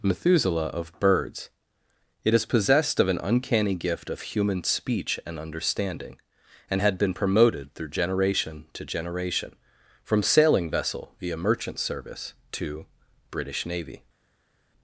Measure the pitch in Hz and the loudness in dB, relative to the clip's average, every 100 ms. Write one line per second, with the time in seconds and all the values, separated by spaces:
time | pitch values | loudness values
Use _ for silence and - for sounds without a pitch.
0 | 98 92 175 175 98 82 80 85 85 - | 2 2 4 4 4 0 -2 -4 -8 0
1 | 98 90 62 - - _ _ _ _ _ | 4 4 0 -10 -16 _ _ _ _ _
2 | _ _ 110 110 - 120 98 139 147 - | _ _ 2 2 2 0 4 2 2 2
3 | 92 87 90 123 127 110 104 92 87 85 | 2 2 0 -2 2 0 2 -2 -2 -4
4 | - 82 - 107 101 95 - - - 113 | -6 -8 -4 0 0 0 -2 -4 -2 -2
5 | - - - 82 80 80 - - 98 87 | -2 -6 -6 -8 -8 -6 -4 -2 -4 -4
6 | 65 - _ _ _ - _ 98 101 95 | -10 -14 _ _ _ -20 _ 0 0 2
7 | 95 90 98 101 117 80 69 - 78 92 | -2 2 2 6 4 4 -10 -8 -6 -2
8 | 87 95 95 98 85 78 - - - 85 | 0 2 2 0 -4 -10 -14 -12 -6 -6
9 | 85 87 90 - - - _ _ _ _ | -4 -4 -2 -4 -6 -14 _ _ _ _
10 | - 107 - - 156 110 85 78 - - | 0 2 4 6 6 4 2 -2 -4 -8
11 | - _ 90 82 92 117 - - - 71 | -12 _ -6 -2 0 0 -2 -6 -6 -6
12 | 64 - - - _ - 80 76 - _ | -8 -12 -14 -16 _ -8 -6 -8 -12 _
13 | _ _ _ 80 71 - 85 87 71 - | _ _ _ -8 -6 -6 -4 -6 -6 -14
14 | _ _ _ _ _ _ _ _ | _ _ _ _ _ _ _ _